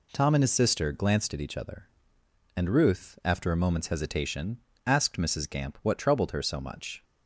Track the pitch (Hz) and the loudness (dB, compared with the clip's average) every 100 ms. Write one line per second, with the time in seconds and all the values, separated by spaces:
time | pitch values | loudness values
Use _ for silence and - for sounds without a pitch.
0 | _ - 143 151 131 - 120 - 76 69 | _ 0 4 4 4 4 2 2 -2 0
1 | 98 104 - 71 73 - - - - _ | 2 2 0 -6 -6 -6 -10 -12 -18 _
2 | _ _ _ _ _ - 87 127 143 90 | _ _ _ _ _ -4 2 4 4 2
3 | - - 90 87 87 85 90 82 - 80 | -6 -6 -2 0 0 2 2 0 -2 -4
4 | 73 78 71 71 87 123 _ _ - 143 | -2 -2 -4 -6 -8 -10 _ _ -2 0
5 | - - 82 76 73 69 69 - 107 - | 0 -2 -2 -2 -6 -6 -6 -4 -2 0
6 | - 139 87 73 - 73 67 - - - | 0 2 0 -2 -4 -6 -8 -12 -14 -14
7 | _ _ | _ _